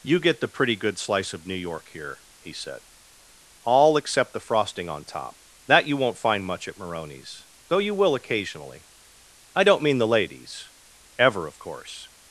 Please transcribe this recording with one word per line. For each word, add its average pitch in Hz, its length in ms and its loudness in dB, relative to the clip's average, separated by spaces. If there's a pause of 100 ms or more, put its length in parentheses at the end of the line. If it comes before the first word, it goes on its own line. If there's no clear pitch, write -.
"You 156 160 2
get 170 220 2
the 117 60 -2
pretty 120 280 0
good 98 220 -2
slice 98 360 -2
of 82 120 -14
New 92 100 -6
York 85 380 -8
here," 71 300 -14 (160)
he 82 140 -14
said, 64 280 -12 (800)
"all 143 340 6
except - 360 0
the 110 60 -8
frosting 104 500 -2
on 76 160 -10
top. 67 320 -10 (300)
That 151 200 6
you 143 100 -2
won't 127 200 -2
find 104 260 0
much 92 240 -8
at 98 100 -14
Maroni's, 82 720 -12 (200)
though 175 100 0
you 208 180 -2
will 190 200 2
occasionally. 82 680 -8 (720)
I 185 80 4
don't 196 200 6
mean 147 140 2
the 117 100 2
ladies 90 640 -2 (460)
ever, 104 300 4
of 71 120 -16
course." - 500 -14 (220)